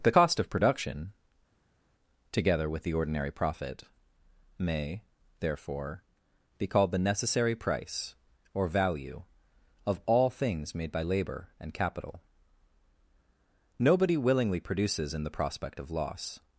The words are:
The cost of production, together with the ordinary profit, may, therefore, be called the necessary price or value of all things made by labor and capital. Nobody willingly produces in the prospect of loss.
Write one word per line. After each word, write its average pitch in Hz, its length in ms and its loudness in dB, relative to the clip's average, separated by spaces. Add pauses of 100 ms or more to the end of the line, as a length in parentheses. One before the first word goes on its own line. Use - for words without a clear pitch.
The 117 80 8
cost 170 300 8
of - 100 0
production, 87 640 0 (1200)
together 80 360 2
with 78 140 -4
the 85 120 -2
ordinary 76 360 0
profit, 71 540 -4 (760)
may, 82 460 -2 (380)
therefore, 73 600 -6 (560)
be 101 80 -4
called 98 240 2
the 92 80 0
necessary 113 560 0
price - 600 -6 (360)
or 95 140 0
value 82 600 -2 (600)
of 98 220 0
all 123 240 4
things 85 420 -4
made 82 160 -4
by 82 140 -4
labor 82 460 -2 (100)
and 78 120 -10
capital. 85 500 -6 (1600)
Nobody 170 400 4
willingly 123 420 2
produces 87 540 -2
in 76 80 -4
the 76 140 -6
prospect 76 420 -4
of 69 140 -10
loss. 80 480 -6 (200)